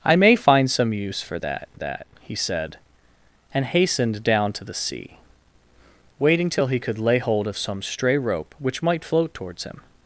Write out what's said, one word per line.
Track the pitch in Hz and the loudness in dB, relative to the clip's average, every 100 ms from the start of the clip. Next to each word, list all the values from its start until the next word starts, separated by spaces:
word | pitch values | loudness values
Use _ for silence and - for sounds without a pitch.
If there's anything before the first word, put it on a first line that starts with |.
I | - | 4
may | 175 202 | 6 8
find | 233 - 139 131 | 8 6 6 4
some | - 117 | 2 0
use | 104 101 - | 0 -4 -6
for | - 85 | -8 -6
that | 76 69 - | -4 -6 -10
that,' | - 71 67 - - | -10 -8 -8 -14 -20
he | - | -10
said; | 113 - 85 78 - _ _ _ _ _ _ _ | -8 -4 -4 -6 -10 _ _ _ _ _ _ _
and | 139 | -4
hastened | 131 175 180 - 117 104 | 0 2 2 2 -2 0
down | 113 110 104 | 2 2 2
to | - | -4
the | 101 | -12
sea, | - - 60 - - _ _ _ _ _ _ - _ _ _ | -8 -8 -10 -14 -20 _ _ _ _ _ _ -20 _ _ _
waiting | 147 170 175 | 2 2 0
till | - 131 | 0 0
he | 131 | 0
could | - 110 | -2 -2
lay | 113 123 | 0 2
hold | 120 107 104 | 2 0 -2
of | 98 | -6
some | - 98 | -8 -8
stray | - - 127 143 | -8 -2 0 0
rope | 120 87 78 - | 0 -4 -6 -6
which | 135 - | -6 -2
might | 170 170 | -2 -2
float | - 165 165 | 0 0 0
towards | - 92 90 | -6 -12 -10
him. | - - _ _ | -12 -14 _ _